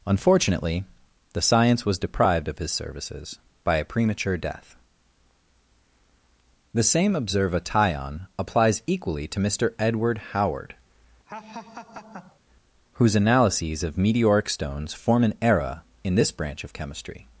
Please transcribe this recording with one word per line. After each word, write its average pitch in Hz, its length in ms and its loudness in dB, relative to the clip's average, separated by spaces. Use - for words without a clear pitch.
Unfortunately 98 800 2
the - 80 -2
science 117 440 4
was 95 140 0
deprived 87 500 0
of 76 100 -10
his 80 120 -4
services 73 680 -12
by 82 140 2
a 76 80 -2
premature 107 500 0
death. - 400 -8
The 117 100 2
same 190 300 2
observa 98 520 0
tion 80 600 0
applies 113 480 2
equally 82 440 -4
to - 100 -6
Mister 104 400 0
Edward 113 400 0
Howard, 98 420 -2
whose 113 220 4
analyses 101 680 2
of 82 160 -4
meteoric 107 500 4
stones 73 460 -6
form 117 300 2
an 104 180 2
era 85 400 0
in 92 100 0
this 120 180 2
branch 73 320 -8
of - 80 -16
chemistry. - 540 -14